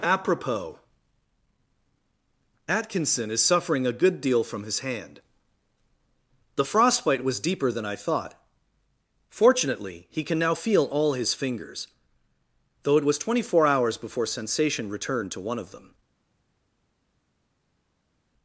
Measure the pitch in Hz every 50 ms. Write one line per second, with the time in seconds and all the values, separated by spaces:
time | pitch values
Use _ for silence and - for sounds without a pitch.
0 | - 170 190 185 190 - 170 - - 139 117 101 90 82 76 - _ _ _ _
1 | _ _ _ _ _ _ _ _ _ _ _ _ _ _ _ _ _ _ _ _
2 | _ _ _ _ _ _ _ _ _ _ _ _ _ - 175 220 214 - - 185
3 | 156 - - 131 113 107 113 113 - - 180 175 170 - 156 131 127 127 117 -
4 | 165 185 175 151 135 135 127 117 110 - - 104 104 110 104 - 127 135 123 107
5 | 85 73 71 - _ _ _ _ _ _ _ _ _ _ _ _ _ _ _ _
6 | _ _ _ _ _ _ _ _ _ _ _ - 139 - - - 240 - - -
7 | - 160 135 127 131 131 123 104 - 170 185 180 139 127 107 113 110 104 104 -
8 | - 165 160 123 90 - - _ _ _ _ _ _ _ _ _ _ _ _ _
9 | _ _ _ _ _ _ - - 208 240 254 - - 139 120 - 104 95 87 85
10 | - _ - 156 151 - 170 160 165 165 165 - - 226 214 170 143 117 131 147
11 | 151 151 139 127 117 - - - 139 131 123 101 80 69 - - - _ _ _
12 | _ _ _ _ _ _ _ _ _ _ _ _ _ _ _ _ _ 143 143 156
13 | 143 143 147 - - 214 233 247 - - - 165 156 147 139 135 123 113 110 -
14 | - 104 - 127 113 107 - 120 110 107 - - 156 151 - - 113 101 104 101
15 | - - 135 120 107 92 - 98 90 107 120 117 95 87 - - - 92 _ _
16 | _ _ _ _ _ _ _ _ _ _ _ _ _ _ _ _ _ _ _ _
17 | _ _ _ _ _ _ _ _ _ _ _ _ _ _ _ _ _ _ _ _
18 | _ _ _ _ _ _ _ _